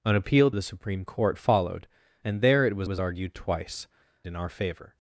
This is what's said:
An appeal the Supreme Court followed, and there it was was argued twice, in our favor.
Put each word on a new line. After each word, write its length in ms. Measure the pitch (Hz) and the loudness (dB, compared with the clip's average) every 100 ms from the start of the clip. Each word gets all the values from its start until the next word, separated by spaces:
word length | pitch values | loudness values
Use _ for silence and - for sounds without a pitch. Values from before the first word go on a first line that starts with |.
An 120 | 110 | 2
appeal 340 | 104 - 139 139 | 0 4 4 4
the 100 | 101 | 2
Supreme 420 | - 92 107 95 | -8 -10 -6 -6
Court 340 | 92 - 104 - | -6 -2 0 0
followed, 500 | - 107 87 - - _ _ _ | 2 2 2 -8 -14 _ _ _
and 180 | 107 104 | -6 2
there 220 | 123 139 | 4 4
it 120 | 127 98 | 2 0
was 160 | 92 | -4
was 160 | 92 | -2
argued 340 | 92 90 92 | -2 -4 -8
twice, 540 | - - 85 82 - - _ _ _ 90 | -6 -4 -4 -4 -14 -16 _ _ _ -12
in 80 | |
our 140 | 87 87 | -8 -8
favor. 460 | - 95 80 - _ _ | -4 -4 -4 -16 _ _